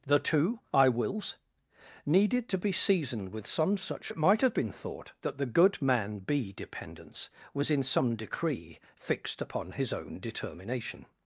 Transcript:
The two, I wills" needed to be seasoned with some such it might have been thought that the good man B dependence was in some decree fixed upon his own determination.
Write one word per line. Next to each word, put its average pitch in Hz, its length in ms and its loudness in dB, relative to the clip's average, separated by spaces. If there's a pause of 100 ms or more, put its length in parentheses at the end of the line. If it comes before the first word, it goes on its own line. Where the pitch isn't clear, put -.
The 143 140 4
two, 165 420 2 (140)
I 135 160 6
wills" 120 480 -2 (680)
needed 208 420 4
to 190 80 0
be 196 140 0
seasoned 127 600 0
with 107 140 -6
some 185 320 0
such - 340 -6
it - 80 -8
might 175 240 4
have 262 140 2
been 117 180 0
thought - 400 -8 (120)
that 139 140 -4
the 139 80 0
good 165 360 4
man 107 380 2
B 107 340 -2
dependence - 760 -10 (240)
was 143 160 0
in 143 140 2
some 131 320 2
decree 107 640 -4 (160)
fixed - 460 -4
upon 90 320 -4
his 131 180 -2
own 82 300 -6
determination. 95 840 -6 (240)